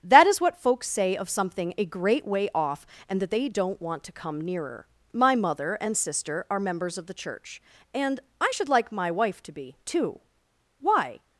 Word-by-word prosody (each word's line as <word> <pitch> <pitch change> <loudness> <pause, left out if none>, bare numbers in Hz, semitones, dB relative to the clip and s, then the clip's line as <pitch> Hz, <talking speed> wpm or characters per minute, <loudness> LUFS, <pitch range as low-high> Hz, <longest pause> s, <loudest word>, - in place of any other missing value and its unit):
"That 275 - +12
is 405 -3 +4
what 350 -1 +2
folks 250 -5 +1
say 190 -3 +1
of 195 -2 -6
something 185 -2 -2
a 210 - +1
great 195 - +1
way 200 0 0
off, 150 -3 -1 0.2
and 190 0 -2
that 195 - -3
they 235 +6 0
don't 195 -5 -2
want 165 -3 -6
to 180 - -13
come 155 -2 -8
nearer." 170 -4 -6 0.3
"My 260 +2 +6
mother 175 - -1
and 215 0 -2
sister 150 0 -1
are 200 0 -1
members 180 -1 -3
of 175 - -10
the 190 - -11
church; - - -10 0.3
and 270 0 -1 0.2
I - - +4
should 425 -5 -2
like 245 -3 +3
my 180 -4 -2
wife 200 +1 0
to 160 - -14
be, 135 -2 -13
too." 340 - -2 0.6
"Why?" 415 +7 +2
195 Hz, 200 wpm, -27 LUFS, 175-245 Hz, 0.6 s, That